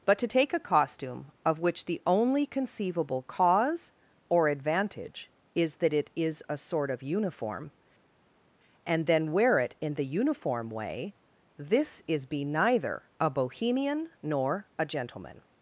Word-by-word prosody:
But 200 +1 +6
to 240 - +1
take 260 +7 +3
a 345 - +2
costume 140 - 0
of 160 -1 +3
which 175 0 0
the 170 - -4
only 250 +10 +4
conceivable 180 - -3
cause 200 - +3 0.4
or 170 -2 +5
advantage 155 +8 -2 0.2
is 165 -3 +1
that 165 -3 +2
it 150 -1 0
is 160 -1 -1
a 150 - -3
sort 145 -1 -2
of 130 0 -5
uniform, 160 - -4 1.2
and 165 -1 +1
then 160 -2 +3
wear 235 +7 +6
it 120 - -1
in 150 -1 -3
the 145 - -2
uniform 145 - -1
way 110 - -7 0.4
this 230 - 0
is 155 -4 -1
be 140 +1 -4
neither 205 +12 +1 0.2
a 160 - +4
Bohemian 255 - -1
nor 150 +6 -1
a 160 - +1
gentleman. 145 -5 -7
165 Hz, 145 wpm, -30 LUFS, 145-215 Hz, 1.2 s, But